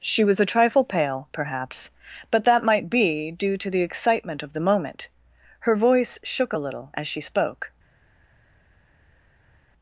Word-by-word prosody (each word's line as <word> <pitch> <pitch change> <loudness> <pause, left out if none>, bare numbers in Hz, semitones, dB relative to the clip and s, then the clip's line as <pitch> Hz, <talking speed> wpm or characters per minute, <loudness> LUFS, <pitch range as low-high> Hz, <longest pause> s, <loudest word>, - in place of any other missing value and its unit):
She 220 - +4
was 200 -1 +3
a 205 - +4
trifle 235 +5 +4
pale, 150 - -3
perhaps, 130 -4 -2 0.4
but 225 -2 +2
that 240 -1 +5
might 215 -6 +2
be 160 -10 +1
due 195 +4 -3
to 200 0 -4
the 185 -1 0
excitement 175 -4 0
of 150 -1 -13
the 155 +4 -4
moment; 205 - -1 0.5
her 230 -2 +2
voice 245 +3 +3
shook 255 -2 -1
a 155 - -3
little 135 0 -10
as 150 - -6
she 155 - -3
spoke. 150 - -3
195 Hz, 155 wpm, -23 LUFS, 150-230 Hz, 0.5 s, that